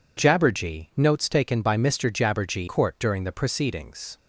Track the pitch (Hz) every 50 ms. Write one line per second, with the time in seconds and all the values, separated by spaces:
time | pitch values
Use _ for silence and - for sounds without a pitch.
0 | _ _ _ - - 143 160 180 165 131 98 - 92 85 80 78 78 _ _ -
1 | 143 151 151 - - - - 151 131 - 127 117 101 113 107 110 117 143 139 -
2 | - 123 101 - 123 107 107 110 101 90 - 98 90 87 - - 127 90 - _
3 | - 113 101 95 92 92 - - 143 131 - - 147 127 - 80 73 - - -
4 | - - - _ _